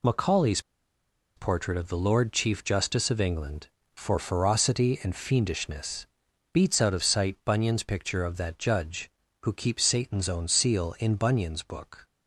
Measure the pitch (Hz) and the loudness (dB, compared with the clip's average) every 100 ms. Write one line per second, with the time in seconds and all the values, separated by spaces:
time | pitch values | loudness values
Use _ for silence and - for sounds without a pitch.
0 | 123 - - 196 135 98 - _ _ _ | 2 0 2 4 4 0 -4 _ _ _
1 | _ _ _ _ - 90 - 87 82 87 | _ _ _ _ -2 -2 0 -4 -2 -2
2 | 98 113 117 - 113 104 - 98 - 120 | 2 2 2 0 0 -2 0 0 2 0
3 | - 110 92 82 73 76 - _ _ - | 0 0 0 0 -4 -10 -12 _ _ -12
4 | - 90 - 90 95 110 - 123 123 131 | -2 -2 0 0 2 4 2 2 0 0
5 | 95 - - 131 104 - - 73 - - | -4 -6 0 2 2 -2 -6 -8 -10 -12
6 | - _ _ _ _ 165 185 - 110 92 | -14 _ _ _ _ 2 2 4 2 2
7 | - 110 98 95 - 107 113 113 - 98 | 0 0 0 -2 0 2 2 0 -2 -4
8 | - 95 87 90 85 - 120 104 80 87 | -2 -4 -2 -4 -6 -4 0 0 -2 -10
9 | - _ _ _ - - 123 113 - 123 | -12 _ _ _ -6 -2 -4 0 0 0
10 | 123 101 92 85 85 - 127 104 85 - | -2 -4 -2 -4 0 0 2 0 -2 -2
11 | 110 104 117 127 85 80 - - - - | -2 2 2 2 -2 -6 -10 -14 -14 -20
12 | - _ | -20 _